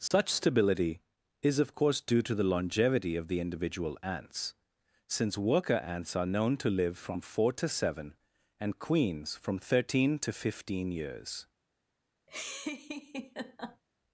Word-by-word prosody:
Such 190 +1 +4
stability 95 -7 +3 0.4
is, 145 0 +4
of 150 - +2
course, 145 -2 +3
due 120 -4 +3
to 115 - -1
the 105 -1 +1
longevity 95 +2 +2
of 85 -1 -4
the 90 0 -1
individual 85 -2 -4
ants, - - -5 0.5
since 105 -4 0
worker 115 - +3
ants 85 -3 -5
are 90 -1 +1
known 110 +8 +2
to 120 -5 +1
live 90 -2 +1
from - - -6
four - - +1
to - - -1
seven 75 -2 -2 0.4
and 105 -1 -4
queens 90 - +1
from 95 -2 -4
thirteen 130 +6 +3
to - - -2
fifteen 100 -5 -4
years. 80 -3 -6
100 Hz, 130 wpm, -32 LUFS, 85-125 Hz, 0.5 s, Such